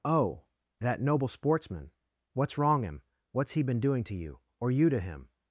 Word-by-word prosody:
"Oh! 155 -3 +2 0.3
that 125 +1 -1
noble 140 0 +2
sportsman? 125 - -1 0.4
What's 140 +3 -1
wrong 145 -2 +4
him? 75 -9 -8 0.3
What's 135 +3 0
he 155 - +2
been 130 -3 0
doing 135 -1 +1
to 100 - -7
you 80 -5 -10 0.2
or 120 +1 0
you 155 +6 +6
to 130 - +1
him?" 80 -8 -10
130 Hz, 185 wpm, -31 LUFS, 100-145 Hz, 0.4 s, you